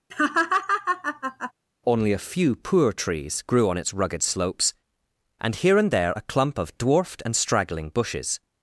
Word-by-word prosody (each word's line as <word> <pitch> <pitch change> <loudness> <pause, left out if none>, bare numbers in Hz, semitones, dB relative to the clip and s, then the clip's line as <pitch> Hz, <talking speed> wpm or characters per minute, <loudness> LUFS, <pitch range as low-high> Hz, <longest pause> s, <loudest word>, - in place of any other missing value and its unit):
Only 110 -4 +3
a 100 - -1
few 175 - 0
poor 185 -5 +2
trees 75 -5 -4
grew 120 -4 +3
on 90 - -1
its 90 - -3
rugged - - -3
slopes, - - +2 0.7
and 115 -1 -2
here 190 +3 +4
and 210 -1 +4
there 90 0 +1
a 110 - -8
clump 135 +5 -1
of - - -5
dwarfed 140 +9 +1
and 115 0 -3
straggling 85 -10 0
bushes. 120 +6 -2
115 Hz, 145 wpm, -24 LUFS, 90-140 Hz, 0.7 s, here